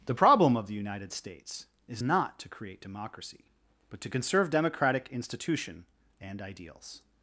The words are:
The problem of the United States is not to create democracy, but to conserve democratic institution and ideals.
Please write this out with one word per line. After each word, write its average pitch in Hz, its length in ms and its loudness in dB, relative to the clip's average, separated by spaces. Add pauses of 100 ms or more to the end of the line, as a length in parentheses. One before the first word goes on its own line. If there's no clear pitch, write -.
The 123 80 -2
problem 185 440 8
of 107 120 -2
the 104 60 -6
United 101 380 -6
States - 540 -14 (220)
is 120 160 -6
not 147 400 0
to - 80 -14
create 95 320 -14
democracy, - 640 -12 (460)
but - 100 -14
to 120 100 -8
conserve 170 400 2
democratic 147 640 2
institution 117 720 -6 (360)
and 98 220 -12
ideals. 90 600 -16 (200)